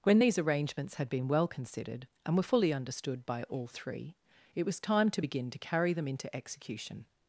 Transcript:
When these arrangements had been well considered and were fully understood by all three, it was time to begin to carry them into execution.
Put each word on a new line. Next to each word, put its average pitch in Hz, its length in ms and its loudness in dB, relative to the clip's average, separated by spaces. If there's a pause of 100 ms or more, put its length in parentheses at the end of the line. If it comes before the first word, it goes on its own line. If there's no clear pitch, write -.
When 208 160 8
these 233 200 6
arrangements 147 560 0
had 135 160 -4
been 131 180 -2
well 151 180 4
considered 117 640 -8 (180)
and 165 120 2
were 185 60 2
fully 190 300 4
understood 127 540 -6
by 120 180 -4
all 123 240 -6
three, 120 480 -10 (380)
it 170 120 -2
was 185 140 -4
time 214 320 4
to 180 120 -2
begin 131 300 -4
to - 80 -14
carry 175 340 0
them 156 140 -2
into - 280 -6
execution. - 720 -10 (240)